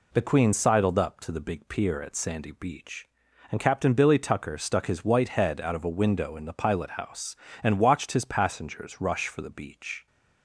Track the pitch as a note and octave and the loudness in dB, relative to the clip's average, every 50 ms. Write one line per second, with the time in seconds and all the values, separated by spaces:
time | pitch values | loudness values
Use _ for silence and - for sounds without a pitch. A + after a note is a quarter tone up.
0 | _ _ _ B2 A2+ - - C#3 B2 G#2+ G#2 - - B2 A2 A2 G2 F#2 F2 G2 | _ _ _ 0 2 4 4 6 6 6 4 4 2 4 4 6 4 4 4 2
1 | F2+ D2+ _ _ - - D#2+ D#2+ D2 - E2+ D2+ _ _ - - G#2 F#2 D#2 D2 | 0 0 _ _ -10 -8 -8 -6 -6 -6 -8 -10 _ _ -4 -2 0 0 0 -4
2 | C#2+ - - - - F2+ D#2+ D#2+ D2+ D#2 D2+ _ - F2 D2+ - _ - - - | -6 -8 -8 -6 -6 -6 -6 -8 -10 -12 -14 _ -10 -10 -10 -12 _ -16 -16 -16
3 | - _ _ _ _ _ _ _ - - - G#2+ - C3+ C3+ - - C#3 A#2+ A#2 | -16 _ _ _ _ _ _ _ -10 -6 -6 0 2 0 2 4 2 2 4 6
4 | C#3+ D3+ D3+ C3 - - G#2+ G2 - - D#2 - - - - F#2+ - - F#2 E2 | 6 6 6 4 2 0 -2 0 0 -8 -8 -6 -4 0 0 0 0 0 -4 -2
5 | - G2+ A#2 B2 B2+ - - - G2 E2 D#2 - D#2+ E2 E2+ D#2+ E2+ F2 E2 F#2 | 2 2 2 2 2 0 0 0 0 0 0 -4 -4 -4 -4 -2 -4 -4 0 2
6 | G#2 G#2+ G2+ F2 D#2+ C#2+ D2+ D#2+ D#2 D#2 - - - A2 G#2 F2+ E2 - - - | 2 2 2 0 -2 -6 -6 -10 -10 -10 -6 -2 0 0 0 0 -2 -6 -10 -12
7 | - - - - - - - _ - - - - - A2+ G#2 F#2+ A2 B2 C#3+ - | -12 -12 -12 -12 -12 -12 -12 _ -20 -20 -16 -2 0 0 2 4 4 4 4 2
8 | - - - C3 - _ - - G2+ F#2 - - E2 D2+ - - - - - - | 0 -4 -2 -4 -2 _ 0 0 0 0 -2 -6 -10 -12 -10 -12 -14 -14 -8 -4
9 | F#2 F2+ E2 - - - - - D#2 D2 D2 - D2+ C#2+ - _ - - - - | -2 -2 -2 -2 -6 -8 -8 -10 -12 -12 -12 -12 -14 -14 -16 _ -12 -12 -12 -12
10 | _ _ _ _ _ _ _ _ | _ _ _ _ _ _ _ _